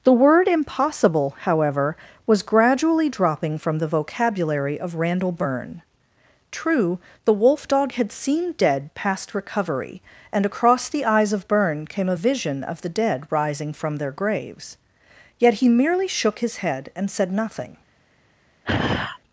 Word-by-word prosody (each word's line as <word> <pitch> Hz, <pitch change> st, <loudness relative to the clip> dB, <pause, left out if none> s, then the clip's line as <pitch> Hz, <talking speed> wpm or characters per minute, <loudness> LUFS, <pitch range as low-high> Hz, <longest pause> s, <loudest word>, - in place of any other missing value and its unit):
The 255 Hz, -, +7 dB
word 300 Hz, +9 st, +7 dB
"impossible," 265 Hz, -, +1 dB
however, 150 Hz, -3 st, +1 dB, 0.3 s
was 215 Hz, -4 st, +4 dB
gradually 270 Hz, -, +4 dB
dropping 165 Hz, -, -1 dB
from 160 Hz, 0 st, -2 dB
the 165 Hz, 0 st, -2 dB
vocabulary 155 Hz, -, -1 dB
of 180 Hz, -2 st, -7 dB
Randall 175 Hz, +3 st, -1 dB
Byrne. 165 Hz, -2 st, -5 dB, 0.7 s
True, 225 Hz, -, 0 dB, 0.3 s
the 220 Hz, -, +6 dB
wolf 250 Hz, +8 st, +3 dB
dog 275 Hz, -1 st, +2 dB
had 240 Hz, -3 st, -2 dB
seemed 320 Hz, +6 st, -3 dB
dead 140 Hz, +1 st, +1 dB
past 195 Hz, +1 st, -4 dB
recovery 185 Hz, -4 st, -4 dB, 0.3 s
and 205 Hz, -2 st, +1 dB
across 245 Hz, +5 st, +3 dB
the 300 Hz, -3 st, -3 dB
eyes 215 Hz, -1 st, +3 dB
of 205 Hz, -2 st, -4 dB
Byrne 175 Hz, -8 st, +1 dB
came 190 Hz, +3 st, -3 dB
a 185 Hz, -, +1 dB
vision 170 Hz, -, -2 dB
of 170 Hz, -2 st, -8 dB
the 180 Hz, -, -7 dB
dead 170 Hz, -, -1 dB
rising 150 Hz, 0 st, -2 dB
from 150 Hz, -1 st, -5 dB
their 145 Hz, -2 st, -5 dB
graves. 200 Hz, +9 st, -5 dB, 0.6 s
Yet 240 Hz, -2 st, +5 dB
he 250 Hz, +4 st, +3 dB
merely 330 Hz, +11 st, +3 dB
shook 215 Hz, -, 0 dB
his 235 Hz, 0 st, -3 dB
head 140 Hz, -8 st, -4 dB
and 195 Hz, +2 st, -3 dB
said 195 Hz, -2 st, -2 dB
nothing. 220 Hz, +2 st, -5 dB
200 Hz, 145 wpm, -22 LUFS, 155-245 Hz, 0.7 s, The